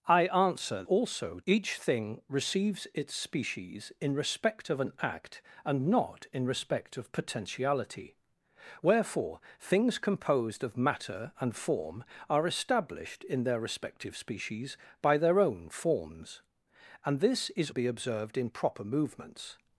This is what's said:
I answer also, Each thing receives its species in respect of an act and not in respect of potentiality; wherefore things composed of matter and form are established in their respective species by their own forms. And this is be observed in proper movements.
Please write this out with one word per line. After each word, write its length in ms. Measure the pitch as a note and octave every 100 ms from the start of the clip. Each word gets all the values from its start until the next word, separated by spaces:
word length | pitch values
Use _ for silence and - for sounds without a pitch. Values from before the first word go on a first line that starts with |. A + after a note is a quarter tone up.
I 180 | - F3 F3
answer 560 | F#3 F#3+ D#3 - G2+
also, 580 | F2+ F#3+ B3 - F#2 F2+
Each 320 | - G#3+ F#3+ -
thing 440 | - B2 G#2+ A2 _
receives 600 | C3+ - F#3+ G#3 F3+ -
its 220 | - C#3+
species 800 | - - D3 A2 - F2+ G2+ - -
in 120 | D3
respect 560 | C#3 E3 - A3+ A3 -
of 120 | C#3
an 120 | C3+ -
act 420 | D3+ D#2+ - - - -
and 220 | - C#3 C#3
not 400 | A#3 - - -
in 120 | C#3
respect 520 | B2+ B2 - B2+ - -
of 160 | A2+
potentiality; 1040 | - - B2 G2 - C3 C#3+ G2+ - - _ _ _ _ _ - -
wherefore 600 | D#3+ A3+ - E3 F2 D#2+ - -
things 400 | - F#3 A#3+ -
composed 680 | - G3 - C#3 A2+ -
of 140 | B2 B2+
matter 560 | C3 - - F#2+ B2 -
and 160 | B2+
form 500 | - - B2 D#2 F#2+ - - -
are 160 | D3+ E3
established 760 | - - B3 D#3+ - - -
in 220 | - C3+
their 160 | B2 A#2
respective 560 | A2 - - _ - -
species 600 | - G#2+ - G#2+ B2+ - - -
by 160 | D3 D3
their 200 | E3 F#3
own 300 | F3+ F#2 E2
forms. 720 | - E3+ C3 D#2+ D#2+ - - _ _ _ _ - -
And 160 | - C#3
this 300 | G#3 B3+ -
is 200 | - D3
be 160 | B2+
observed 540 | B2 A#2 B2+ A2 A2 C3+
in 100 | A#2+
proper 360 | - D#3+ -
movements. 720 | G#2 C#3 D3 - - - - - _